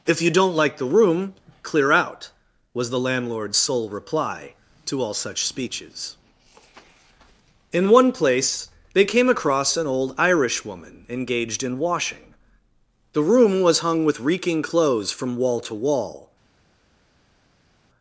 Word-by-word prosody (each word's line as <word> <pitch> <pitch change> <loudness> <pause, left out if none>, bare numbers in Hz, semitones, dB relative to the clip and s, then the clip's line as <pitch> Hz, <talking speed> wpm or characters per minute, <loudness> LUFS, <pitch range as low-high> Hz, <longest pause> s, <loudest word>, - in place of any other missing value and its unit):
"If 165 -1 +2
you 170 0 +3
don't 185 0 +3
like 155 -2 +1
the 130 - -5
room, 190 - +2 0.3
clear 145 -3 +1
out," - - +1 0.4
was 120 0 -4
the 130 0 -2
landlord's 120 -5 -2
sole 115 0 +2
reply 100 -1 -6 0.3
to - - -4
all - - -4
such - - -3
speeches. - - -7 1.6
In 180 +4 +1
one 255 +2 +7
place 130 - 0 0.2
they 195 +1 +5
came 245 +5 +3
across 140 - +1
an 165 -2 -2
old 130 0 -3
Irish 175 +1 +2
woman - - -16
engaged 120 -2 -4
in 125 0 -5
washing. 170 -1 -4 0.8
The 150 - 0
room 210 -1 +4
was 165 -2 +4
hung 165 -1 -1
with 150 -1 0
reeking 175 -3 -1
clothes 145 - 0
from 125 -2 -6
wall 120 -1 -1
to 115 - -10
wall. 145 +7 -4
150 Hz, 135 wpm, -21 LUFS, 125-175 Hz, 1.6 s, one